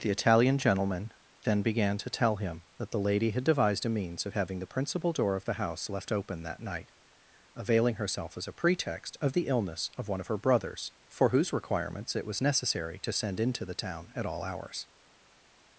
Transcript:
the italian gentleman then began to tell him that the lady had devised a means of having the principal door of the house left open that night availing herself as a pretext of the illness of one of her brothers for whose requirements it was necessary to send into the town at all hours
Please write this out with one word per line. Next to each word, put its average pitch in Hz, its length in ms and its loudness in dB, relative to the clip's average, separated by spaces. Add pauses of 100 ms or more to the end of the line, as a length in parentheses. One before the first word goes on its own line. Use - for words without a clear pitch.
the 113 80 0
italian 120 480 6
gentleman 98 540 2 (340)
then 104 160 4
began 104 380 2
to - 120 -8
tell 110 280 2
him 85 240 -4 (160)
that 113 120 -6
the 101 160 0
lady 104 260 2
had 127 120 -2
devised 131 400 2
a 117 60 0
means 92 360 -4
of 98 60 -6
having 95 300 -2
the 92 60 -6
principal 160 460 -2
door 104 220 0
of 95 100 -4
the 107 140 -2
house 87 320 -4
left 98 220 -4
open 95 320 -4
that 82 160 -8
night 92 300 -8 (680)
availing 117 400 2
herself 95 420 -6
as 87 80 -8
a 95 60 -8
pretext - 680 -2
of 139 120 2
the 175 160 0
illness 107 500 -2
of 104 100 -6
one 95 120 -2
of 90 80 -8
her 107 100 -2
brothers 117 540 2 (180)
for 123 200 4
whose 131 220 4
requirements 90 600 -2
it 110 120 -2
was 104 140 -6
necessary 92 600 0
to - 120 -4
send 98 280 -2
into 120 260 0
the 90 80 -6
town 87 400 -8
at 120 100 -4
all 85 200 -4
hours 92 420 -8 (920)